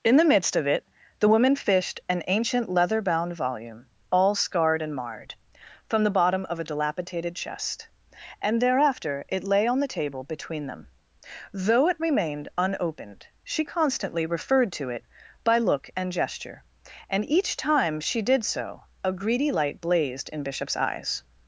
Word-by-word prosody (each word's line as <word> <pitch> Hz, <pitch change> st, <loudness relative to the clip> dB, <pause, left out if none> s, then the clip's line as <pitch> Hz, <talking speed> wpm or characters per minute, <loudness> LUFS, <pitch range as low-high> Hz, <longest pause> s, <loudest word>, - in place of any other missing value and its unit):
In 235 Hz, +4 st, +7 dB
the 330 Hz, -, +7 dB
midst 310 Hz, -, +4 dB
of -, -, +2 dB
it, -, -, +1 dB, 0.4 s
the 210 Hz, -, +5 dB
woman 245 Hz, +6 st, +6 dB
fished 190 Hz, -7 st, +1 dB
an 180 Hz, -2 st, -1 dB
ancient 230 Hz, +3 st, +1 dB
leather 180 Hz, +5 st, +2 dB
bound 175 Hz, -3 st, -1 dB
volume, 120 Hz, -4 st, -6 dB, 0.3 s
all 190 Hz, +2 st, +5 dB
scarred 160 Hz, -5 st, +2 dB
and 155 Hz, -1 st, -4 dB
marred, 120 Hz, -4 st, -8 dB, 0.5 s
from 220 Hz, -1 st, +2 dB
the 205 Hz, -1 st, +1 dB
bottom 185 Hz, +2 st, +3 dB
of 170 Hz, -2 st, -5 dB
a -, -, -5 dB
dilapidated 170 Hz, +3 st, -4 dB
chest, -, -, -5 dB, 0.5 s
and 225 Hz, +3 st, +1 dB
thereafter 250 Hz, -, +2 dB
it 190 Hz, 0 st, -3 dB
lay 200 Hz, +2 st, +3 dB
on 250 Hz, +3 st, +2 dB
the 280 Hz, -2 st, -1 dB
table 140 Hz, -, -4 dB
between 155 Hz, 0 st, -7 dB
them. 130 Hz, -, -11 dB, 0.6 s
Though 225 Hz, -, +3 dB
it 355 Hz, -, 0 dB
remained 175 Hz, -, -1 dB
unopened, 175 Hz, -, -3 dB, 0.2 s
she 315 Hz, -, -2 dB
constantly 260 Hz, -, -1 dB
referred 225 Hz, +8 st, +1 dB
to 135 Hz, -3 st, -5 dB
it 120 Hz, -1 st, -6 dB, 0.4 s
by 230 Hz, 0 st, +5 dB
look 180 Hz, -12 st, 0 dB
and 185 Hz, -1 st, -2 dB
gesture, -, -, -4 dB, 0.5 s
and 200 Hz, +2 st, -1 dB
each 360 Hz, +7 st, +2 dB
time 260 Hz, -, +2 dB
she 225 Hz, +9 st, -1 dB
did 255 Hz, +1 st, +2 dB
so -, -, -4 dB, 0.2 s
a 190 Hz, -, +1 dB
greedy 230 Hz, +10 st, 0 dB
light 150 Hz, -, -1 dB
blazed 155 Hz, -7 st, 0 dB
in 150 Hz, -2 st, -7 dB
Bishop's 140 Hz, -1 st, -3 dB
eyes. -, -, -2 dB
185 Hz, 165 wpm, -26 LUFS, 155-230 Hz, 0.6 s, In